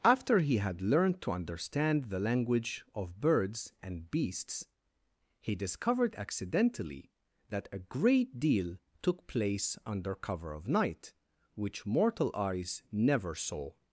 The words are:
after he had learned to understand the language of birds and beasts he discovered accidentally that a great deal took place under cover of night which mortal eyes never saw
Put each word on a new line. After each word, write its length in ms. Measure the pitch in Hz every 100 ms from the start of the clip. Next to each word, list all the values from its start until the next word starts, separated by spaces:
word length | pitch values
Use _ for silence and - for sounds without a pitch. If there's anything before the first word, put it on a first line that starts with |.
after 360 | 208 262 - 214
he 180 | 147 113
had 240 | 98 87
learned 400 | 95 147 190 185
to 100 | -
understand 720 | 90 85 85 - 143 156 151
the 140 | 120 95
language 640 | 107 123 120 120 117 - -
of 260 | 107 92 92
birds 500 | 147 143 98 110 - _
and 260 | 95 85 82
beasts 560 | - 120 92 - - - _ _ _ _ _ _ _
he 160 | -
discovered 600 | 95 95 - - 247 240
accidentally 960 | - 101 - 92 165 240 - 82 69 - _ _ _ _
that 200 | 101 -
a 80 | 101
great 600 | 92 127 220 262 247 123
deal 380 | 151 107 87 90 _ _
took 240 | - 180 -
place 500 | 123 104 101 - -
under 300 | - 101 92
cover 380 | 95 - 90 80
of 140 | 76 92
night 460 | 190 147 78 - _ _ _ _
which 300 | - 101 -
mortal 460 | 98 127 226 226 139
eyes 500 | - 98 92 90 - _
never 420 | 104 120 139 92
saw 380 | 78 - 80 69 _ _